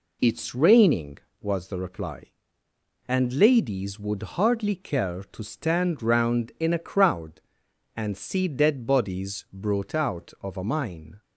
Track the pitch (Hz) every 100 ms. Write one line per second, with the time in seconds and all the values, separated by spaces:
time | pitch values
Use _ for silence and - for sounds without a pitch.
0 | _ _ 123 113 - 123 165 240 202 101
1 | 73 71 _ _ 104 95 87 92 92 -
2 | 87 71 - _ _ _ _ _ _ _
3 | - 131 123 131 220 247 127 95 98 101
4 | 104 101 101 - 214 240 208 185 - 139
5 | 95 90 101 - 107 - 160 170 180 151
6 | 113 117 120 120 113 _ 165 165 - -
7 | 190 90 80 - _ _ _ _ _ -
8 | 107 101 - 190 185 131 147 143 117 135
9 | 101 92 98 101 - 95 104 101 98 156
10 | 135 87 - - 98 92 98 151 120 85
11 | 78 95 _